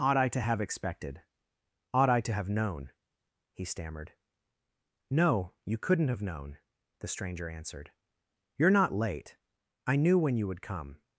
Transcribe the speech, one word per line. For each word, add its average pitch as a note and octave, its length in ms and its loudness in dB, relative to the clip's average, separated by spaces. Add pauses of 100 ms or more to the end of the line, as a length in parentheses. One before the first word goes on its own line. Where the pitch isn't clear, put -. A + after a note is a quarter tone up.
"Ought C3+ 160 4
I C3 120 4
to B2 120 0
have A2 220 0
expected? D#2 580 -6 (720)
Ought C3 160 4
I B2 140 4
to A#2 100 -6
have G#2 160 -2
known" G2 460 -2 (580)
he F#2 140 -8
stammered. D#2 480 -10 (960)
"No, C3+ 420 2 (140)
you G#2+ 100 -2
couldn't E3 320 2
have G#2+ 140 -2
known," C#2+ 360 -6 (420)
the G2+ 80 -8
Stranger F2 420 -6
answered. D#2+ 420 -12 (640)
"You're E3 140 6
not G3 240 4
late. G2 420 -4 (500)
I C3+ 120 2
knew F3 200 6
when C#3 200 2
you G#2 100 0
would F2+ 140 -6
come." D2 400 -8 (160)